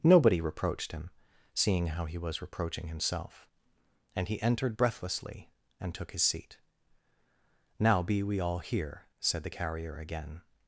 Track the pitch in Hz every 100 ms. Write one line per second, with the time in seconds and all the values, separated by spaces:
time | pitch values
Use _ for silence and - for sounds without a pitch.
0 | 160 180 120 87 82 - 90 - - 78
1 | 80 - _ _ _ - - 90 85 82
2 | 78 82 82 78 - - 85 - 80 82
3 | - 85 87 - - _ _ _ _ _
4 | _ 98 90 107 117 120 127 110 120 -
5 | 90 - - - - _ _ _ 95 -
6 | - 104 - 82 - - _ _ _ _
7 | _ _ _ _ _ _ _ _ 107 95
8 | 90 104 101 101 87 87 - 110 76 -
9 | - _ - 82 78 - 85 82 82 73
10 | 80 82 76 80 _ _